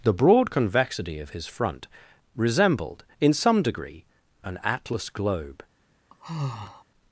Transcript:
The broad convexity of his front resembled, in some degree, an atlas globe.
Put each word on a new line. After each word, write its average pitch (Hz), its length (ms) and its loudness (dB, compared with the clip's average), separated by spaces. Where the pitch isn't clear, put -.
The 110 100 4
broad 190 360 6
convexity 98 720 -2
of 76 120 -12
his 85 140 -10
front 80 400 -6
resembled, 117 680 0
in 147 140 6
some 220 280 4
degree, 82 440 -6
an 92 220 -8
atlas 110 460 -4
globe. 85 520 -6